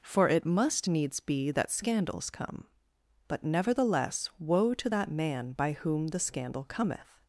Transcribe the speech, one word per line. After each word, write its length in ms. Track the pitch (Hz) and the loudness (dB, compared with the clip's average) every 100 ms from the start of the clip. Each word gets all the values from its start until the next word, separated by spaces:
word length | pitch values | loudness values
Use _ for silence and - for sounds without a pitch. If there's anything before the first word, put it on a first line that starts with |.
For 260 | - - 180 | 0 4 6
it 180 | 160 | 4
must 440 | - 175 277 - - | 4 2 2 2 2
needs 340 | 160 143 - | 2 0 -4
be 300 | - 139 139 | -2 0 0
that 220 | 143 - | 0 0
scandals 580 | - 226 226 180 - - | -2 0 0 0 -4 -8
come: 360 | - - - - _ _ _ _ _ _ | -8 -8 -8 -14 _ _ _ _ _ _
but 160 | 147 | -6
nevertheless 840 | 156 165 202 247 247 156 123 - - - | 0 0 2 2 4 2 0 -4 -8 -8
woe 380 | 156 175 226 | 2 4 4
to 160 | 247 247 | 0 -2
that 200 | 208 - | -2 -2
man 440 | 151 160 131 123 | -2 -2 -2 -6
by 180 | 131 143 | -2 -2
whom 360 | 147 165 156 160 | 0 -2 0 0
the 120 | 175 | -2
scandal 460 | - 135 123 131 | -4 -4 -6 -6
cometh. 560 | 139 - 214 - - - | -8 -2 -2 -2 -12 -20